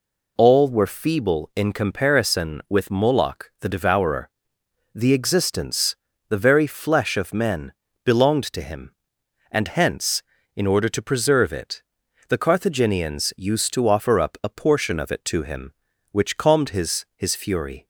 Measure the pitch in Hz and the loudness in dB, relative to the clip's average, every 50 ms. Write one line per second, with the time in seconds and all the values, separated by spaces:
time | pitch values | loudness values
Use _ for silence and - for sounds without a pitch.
0 | _ _ _ _ _ _ _ - 113 120 131 139 143 135 123 110 98 90 - - | _ _ _ _ _ _ _ 6 6 8 8 6 4 2 2 0 0 0 -2 -6
1 | - 151 165 156 113 98 82 76 76 _ _ 104 101 104 101 - 113 98 - - | -4 -2 -2 -2 -2 -2 -2 -2 -4 _ _ -2 -2 -2 -2 -2 -4 -4 -2 0
2 | 135 139 147 131 101 - - 92 85 80 76 71 - _ 98 101 - - 101 95 | 0 2 2 2 2 0 -2 -2 -2 -6 -8 -12 -8 _ 0 0 0 0 -2 0
3 | 104 117 135 113 78 69 67 _ - _ _ _ - 101 92 90 82 92 92 101 | 2 2 4 2 0 0 -4 _ -20 _ _ _ -6 -6 -6 -2 0 2 2 2
4 | 92 80 71 64 - _ _ _ _ _ _ _ _ _ _ _ _ _ _ 107 | 2 0 -2 -4 -8 _ _ _ _ _ _ _ _ _ _ _ _ _ _ -2
5 | 113 127 135 131 123 - 170 185 - - - - 73 64 - - - - - _ | 2 2 2 2 0 0 0 0 0 -2 -6 -6 -8 -6 -4 -4 -4 -4 -4 _
6 | _ _ _ _ _ _ 107 101 101 127 139 151 156 139 - - - 151 160 147 | _ _ _ _ _ _ -4 2 4 4 4 4 2 0 -6 -8 -2 0 0 0
7 | 113 - - 107 90 - - 104 117 113 95 78 71 67 _ _ _ _ _ _ | 0 0 -4 -4 -6 -4 -4 -2 -2 -2 -2 -4 -6 -12 _ _ _ _ _ _
8 | _ 123 117 117 127 143 151 143 113 - - 90 73 71 82 69 65 67 _ _ | _ 2 4 4 4 4 4 0 -4 -6 -10 -10 -10 -10 -12 -12 -14 -20 _ _
9 | _ _ _ _ _ _ _ _ _ _ - 107 104 - - 160 175 127 71 - | _ _ _ _ _ _ _ _ _ _ -4 -4 -4 -2 -2 0 0 0 0 -4
10 | - - - - _ _ _ _ _ _ _ - 101 95 98 104 107 113 - - | -6 -4 -4 -6 _ _ _ _ _ _ _ -2 0 2 2 2 2 0 -4 -6
11 | 110 - 139 123 113 135 143 127 110 80 76 64 - _ - - _ _ _ _ | -4 -4 -4 -2 2 2 4 4 4 0 -2 -10 -10 _ -14 -16 _ _ _ _
12 | _ _ _ _ _ _ - - - 165 170 185 - 196 147 127 120 107 101 90 | _ _ _ _ _ _ -4 0 2 2 2 2 0 -4 0 2 2 2 2 0
13 | 82 78 73 71 - - - - 92 98 110 110 - - - 131 123 110 104 107 | -2 -4 -4 -4 -6 -6 -6 -6 -4 -4 -2 -2 -2 -2 -2 0 4 4 4 4
14 | - - 117 92 78 73 - - - - _ - - 156 147 139 - - 90 78 | 4 2 2 2 2 0 -4 -8 -10 -10 _ -2 2 2 2 2 0 -4 -4 -4
15 | 69 - - - _ - - 85 73 71 71 65 64 69 _ _ _ _ _ _ | -4 -6 -6 -8 _ -4 -4 -4 -4 -4 -10 -10 -10 -16 _ _ _ _ _ _
16 | _ _ - 101 101 - - - - 156 156 160 143 - - 98 82 78 - - | _ _ -2 -2 -2 -2 -4 0 2 4 4 4 2 -2 -4 -4 -4 -4 -6 -8
17 | - _ _ _ 101 90 - - - 107 95 85 73 69 67 67 _ | -8 _ _ _ -6 -6 -6 -6 -4 -4 -4 -4 -4 -6 -10 -14 _